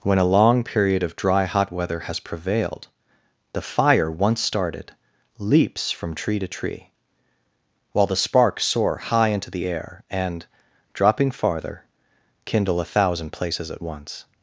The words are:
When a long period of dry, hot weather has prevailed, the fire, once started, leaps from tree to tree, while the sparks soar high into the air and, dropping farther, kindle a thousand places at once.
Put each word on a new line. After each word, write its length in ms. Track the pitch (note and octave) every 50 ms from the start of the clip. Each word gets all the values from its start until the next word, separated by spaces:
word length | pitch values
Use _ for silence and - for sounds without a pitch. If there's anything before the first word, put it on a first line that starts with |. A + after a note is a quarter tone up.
| -
When 140 | G2+ G2
a 80 | F#2+ F2+
long 380 | F2+ F#2 G2+ A2 A2+ B2 B2 A2+
period 400 | - - A2 G2+ G2 F#2+ F#2 F2+
of 120 | E2 -
dry, 300 | - - F#2+ F#2 G2 F#2+
hot 260 | F#2 - G2+ G2 F#2+
weather 300 | F2 F2+ F2 E2+ E2+ E2
has 180 | - - D#2+ -
prevailed, 680 | _ - F2 E2 E2+ F#2 G#2 A#2 G2 E2+ - - - _ _ _ _ _ _ _ _ _ _ _ _ _ -
the 80 | F#2
fire, 480 | - - - - C3+ D3 C#3 G2 D#2+ D#2+
once 320 | D#2+ E2 G2 G#2+ A#2 -
started, 520 | - - - G#2 F#2 E2+ D#2 - - - - _ _ _ _ _ _ _ _
leaps 540 | - G#2 G2+ C3 E3 B2 - _ - - -
from 240 | - - - E2+ D#2+
tree 240 | - - - G#2+ G2+
to 80 | F#2+
tree, 420 | F2 - - - F2+ F#2 F2+ - _ _ _ _ _ _ _ _ _ _ _ _ _ _ _ _ _ _ _ _ _
while 160 | _ G2+ G2+
the 80 | F#2 G2
sparks 500 | - - - - B2+ B2 G#2 - - -
soar 340 | - - A#2 G#2+ F2+ D#2
high 320 | D#2 - - A#2+ A2+ A2+ A2
into 220 | G#2+ G2+ - F#2+
the 160 | F#2 F2+ F2
air 380 | F2+ F2 D#2+ - - - F2+ _ _
and, 360 | G2 F#2+ F#2 F2+ F2 E2+ - _ _ _ _ _ _ _ _ _ _
dropping 380 | - G2 G#2 A2 - C#3 C3+
farther, 520 | - - - G2 E2 D#2+ - - E2+ - _ _ _ _ _ _ _ _ _ _ _ _ _
kindle 340 | - - G#2+ G2+ F#2 F2 F2
a 120 | E2+ -
thousand 420 | - G#2+ G2 F2+ F2 E2+ E2 D#2 -
places 380 | - - F2 - - E2 D#2+
at 100 | D#2+ D#2
once. 440 | E2+ E2 D2+ D2 D2 - - - - _ _ _